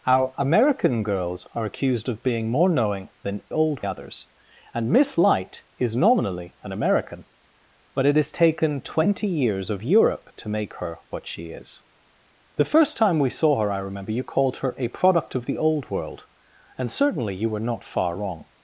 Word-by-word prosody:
Our 130 0 +4
American 140 - +3
girls 90 -3 -2
are 115 -1 -2
accused 125 +2 -1
of 115 -3 -5
being 115 -3 0
more 160 +10 +4
knowing 105 - 0
than 100 0 -5
old 155 -5 +1
others, 95 -2 -5 0.5
and 115 0 -1
Miss 280 -3 +4
Light 95 - +2 0.2
is 120 -3 0
nominally 100 - +2
an - - -7
American. - - -1 0.7
But 135 +1 +1
it 145 +1 +4
has 150 0 +3
taken 160 -4 +2
twenty 200 +5 0
years 110 - 0
of 100 -1 -3
Europe 195 - +3
to 110 - -9
make 105 -1 -4
her 85 -2 -7
what - - -8
she 85 0 -7
is. - - -7 0.7
The 150 - +4
first 310 -1 +4
time 200 -8 +3
we 135 -3 +3
saw 145 -3 +2
her, 105 -1 +1
I 100 - -2
remember 95 +1 -7
you 125 +4 -2
called 135 -1 0
her 130 -2 -2
a 120 -3 -2
product 180 +1 +2
of 125 -1 -2
the - - -3
old 155 -3 +1
world, - - -6 0.5
and 125 -2 -2
certainly 195 - +2
you 110 +4 -1
were 105 -1 -4
not 115 0 -4
far 85 -1 -2
wrong." 95 -4 -6
125 Hz, 185 wpm, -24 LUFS, 100-155 Hz, 0.7 s, Our